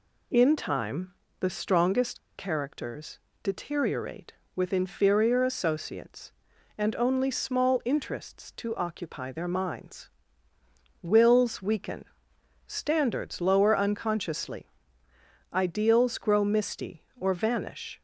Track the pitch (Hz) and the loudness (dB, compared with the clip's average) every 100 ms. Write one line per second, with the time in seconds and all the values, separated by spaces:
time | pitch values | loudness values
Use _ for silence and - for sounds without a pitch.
0 | _ _ _ 240 254 302 - 139 107 139 | _ _ _ 4 4 4 0 -2 -2 -4
1 | 185 _ _ _ 185 - - 180 180 208 | -6 _ _ _ -4 -4 2 4 4 2
2 | 247 - _ - - 156 143 - 123 120 | 0 -6 _ -12 -4 -4 -4 -6 -8 -8
3 | - - _ _ - 190 - 294 247 127 | -14 -18 _ _ -6 -6 -4 -2 0 -2
4 | 107 - - _ _ - 180 185 185 - | -4 -8 -16 _ _ -4 -2 0 -2 2
5 | 196 208 226 247 254 - 170 156 - 92 | 2 4 2 2 0 0 -2 -2 -6 -10
6 | - - - _ _ _ _ - 214 214 | -12 -18 -20 _ _ _ _ -4 -2 0
7 | 247 262 269 - - 254 254 254 240 294 | 0 0 -2 -4 -4 0 2 2 0 -2
8 | - 139 - - - - 233 - 175 - | -2 -8 -8 -20 -20 -10 -8 -4 -6 -6
9 | 165 - 131 143 175 185 185 117 - - | -12 -8 -8 -6 -4 -2 -2 -6 -12 -20
10 | - _ _ _ _ _ _ _ _ _ | -20 _ _ _ _ _ _ _ _ _
11 | 170 220 233 247 247 - 190 214 - 76 | 4 6 8 6 4 -2 -2 -2 -2 -10
12 | - _ _ _ _ _ _ - - 320 | -12 _ _ _ _ _ _ -6 0 2
13 | 262 135 - - 175 196 208 - 202 208 | 2 0 -6 -2 2 4 4 4 0 -2
14 | 226 214 - 151 - 113 - _ _ _ | -2 -2 -2 -6 -6 -10 -12 _ _ _
15 | _ _ _ _ _ 185 190 208 220 226 | _ _ _ _ _ -2 0 2 4 6
16 | 247 - - 208 208 214 208 - 107 - | 4 0 2 2 4 0 -2 -8 -10 -10
17 | _ - 190 175 214 233 - - - - | _ -4 -2 0 0 0 -4 -10 -14 -14